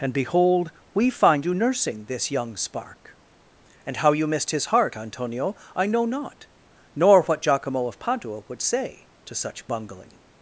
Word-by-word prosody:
And 135 -1 -2
behold, 175 +5 +2 0.2
we 220 +6 +3
find 155 - +4
you 175 - 0
nursing 215 - 0
this 125 +4 -3
young 120 -5 -4
spark; 95 - -8 0.7
and - - -7
how 150 -1 +5
you 155 +1 0
missed 155 -2 -1
his 150 -3 -1
heart, 230 - +2
Antonio, 120 - -6 0.2
I 185 +2 +1
know 235 +2 +1
not, 270 +5 -6 0.5
nor 185 +3 +8
what 160 -1 -1
Giacomo 135 -4 0
of - - -10
Padua 110 - -5
would - - -10
say - - -2 0.2
to - - -13
such - - -6
bungling." 105 -5 -9
150 Hz, 165 wpm, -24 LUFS, 125-190 Hz, 0.7 s, nor